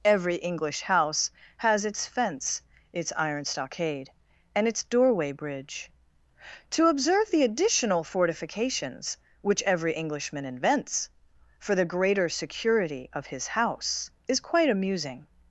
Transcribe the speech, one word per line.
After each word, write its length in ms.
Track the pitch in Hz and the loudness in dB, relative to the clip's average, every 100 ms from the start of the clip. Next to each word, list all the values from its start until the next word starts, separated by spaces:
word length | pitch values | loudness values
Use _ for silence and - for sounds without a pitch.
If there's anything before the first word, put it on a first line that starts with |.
Every 340 | 208 208 175 175 | 6 4 2 -2
English 440 | 180 165 151 - | -2 -2 -2 -4
house 480 | - 185 156 156 - _ - - | 2 2 4 0 -4 _ -20 -2
has 280 | 226 214 | 2 2
its 220 | 208 208 - | 0 -6 -6
fence, 560 | - 233 170 - - _ - _ | -2 -2 -2 -6 -6 _ -20 _
its 220 | 175 156 | -6 -4
iron 300 | - 156 147 | -2 -2 -2
stockade 680 | 139 - 131 - 165 143 131 _ _ _ _ | -4 -6 -6 -4 -4 -4 -10 _ _ _ _
and 120 | 202 220 | 0 0
its 160 | 214 | -2
doorway 460 | - 240 254 202 143 | 0 4 4 4 0
bridge. 600 | 139 151 139 139 - - _ _ _ _ _ - - _ | -4 -8 -8 -10 -14 -14 _ _ _ _ _ -20 -20 _
To 160 | - 330 | 4 4
observe 420 | 285 269 381 440 | 4 2 2 4
the 140 | 330 | 4
additional 600 | 254 226 415 - 233 175 | 4 2 0 2 2 0
fortifications 1160 | 156 190 170 160 160 208 254 - 135 - - - _ _ | 0 2 2 0 -8 -4 -2 -2 -6 -8 -10 -10 _ _
which 200 | 196 202 | 0 2
every 320 | 196 180 165 | 2 2 0
Englishman 520 | 156 160 147 - 147 | -2 -4 -6 -6 -8
invents 640 | 139 127 170 277 - - - _ _ _ - _ | -8 -2 2 2 0 -6 -6 _ _ _ -20 _
for 160 | - | 0
the 100 | 190 | 0
greater 440 | 170 180 190 196 170 | 2 2 2 2 0
security 840 | - 160 - 226 226 170 139 127 | -2 -8 -4 2 2 0 -4 -8
of 140 | 147 - | -10 -8
his 180 | 131 | -10
house 640 | - - 226 - - - - _ - | -4 -2 -2 -2 -4 -4 -8 _ -4
is 120 | 262 | -4
quite 320 | - 339 311 | 0 2 4
amusing. 560 | 202 190 185 139 127 151 _ _ | 2 0 -2 -6 -12 -20 _ _